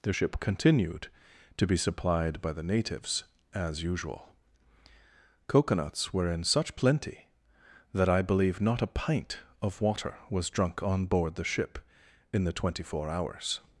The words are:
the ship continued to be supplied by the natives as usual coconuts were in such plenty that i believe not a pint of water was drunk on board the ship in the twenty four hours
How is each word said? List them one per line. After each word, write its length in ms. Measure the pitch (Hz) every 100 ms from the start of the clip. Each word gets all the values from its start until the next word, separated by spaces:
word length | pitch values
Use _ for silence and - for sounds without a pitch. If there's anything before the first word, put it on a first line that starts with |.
the 100 | 104
ship 280 | 92 90 -
continued 680 | - 98 160 151 82 - - _ - - - -
to 100 | 92
be 100 | 90
supplied 640 | - - 92 85 82 78
by 120 | 82
the 100 | 78
natives 640 | 85 110 110 73 - - - _ _
as 300 | 101 85 76
usual 520 | 85 87 80 52 - _ _ _ _ _ - - _ _ _ _ -
coconuts 640 | 135 - 95 78 - -
were 180 | 95 87
in 140 | 82
such 320 | 82 - 160
plenty 540 | - 127 147 - - _ _ _ _ - - _
that 160 | 95 92
i 120 | 90
believe 400 | 92 98 95 90
not 220 | 104 120
a 40 | 104
pint 520 | - - 147 - - - _
of 180 | 104 -
water 380 | 107 104 - - -
was 220 | 95 87
drunk 320 | - 90 -
on 240 | 98 95 95
board 300 | 90 82 82
the 80 |
ship 340 | - - - - - _ - _ _
in 120 | 104
the 80 | 87
twenty 300 | - 92 82
four 260 | 87 80 78
hours 520 | 85 87 - - - - _